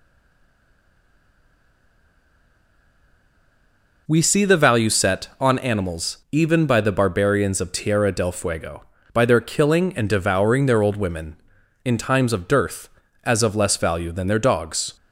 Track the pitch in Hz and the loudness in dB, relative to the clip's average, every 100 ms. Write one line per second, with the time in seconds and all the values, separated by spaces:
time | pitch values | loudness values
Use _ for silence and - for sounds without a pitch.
0 | _ _ _ _ _ _ _ _ _ _ | _ _ _ _ _ _ _ _ _ _
1 | _ _ _ _ _ _ _ _ _ _ | _ _ _ _ _ _ _ _ _ _
2 | _ _ _ _ _ _ _ _ _ _ | _ _ _ _ _ _ _ _ _ _
3 | _ _ _ _ _ _ _ _ _ _ | _ _ _ _ _ _ _ _ _ _
4 | - 156 156 202 202 185 143 120 110 - | 0 0 2 2 4 6 6 6 2 0
5 | 98 92 - _ 131 127 131 110 92 85 | 0 -2 -8 _ -2 0 -2 -4 -4 -6
6 | - - _ 151 160 165 151 117 107 98 | -10 -12 _ -2 2 0 2 2 0 0
7 | 98 92 101 101 101 92 90 - - 104 | 0 0 0 2 0 -2 -6 -6 -2 0
8 | 101 90 90 - 90 82 80 71 - _ | 0 0 -4 -4 -6 -6 -10 -16 -20 _
9 | _ 117 120 117 - - 147 165 185 - | _ 0 4 4 2 0 2 2 0 -4
10 | 104 101 98 95 104 131 139 113 104 101 | -2 0 0 0 2 2 2 2 2 0
11 | 92 82 80 82 _ _ _ _ 131 117 | -6 -6 -12 -16 _ _ _ _ -4 -4
12 | - 131 123 110 87 139 85 - - _ | 0 0 0 -2 0 -2 -2 -8 -18 _
13 | _ _ - 113 113 104 101 - 95 85 | _ _ -2 0 0 0 -2 0 -2 -2
14 | 85 87 92 110 127 90 80 - - - | -4 -4 -2 0 0 0 -4 -8 -10 -14
15 | _ | _